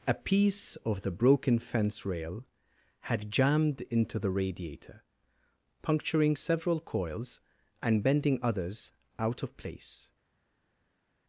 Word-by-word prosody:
A - - +5
piece 200 0 +2
of 105 -3 -3
the 100 - -1
broken 125 +5 +5
fence 105 -3 -1
rail 90 +5 -5 0.6
had 105 0 -3
jammed 145 +4 +3
into 115 -2 +1
the 100 -3 -1
radiator, 95 -5 -5 0.8
puncturing 155 0 +2
several 165 +3 +1
coils 110 - -4 0.4
and 110 -2 +3
bending 140 0 +3
others 105 -4 -2 0.3
out 110 +2 -2
of - - -6
place. - - -7
115 Hz, 110 wpm, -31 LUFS, 100-150 Hz, 0.8 s, A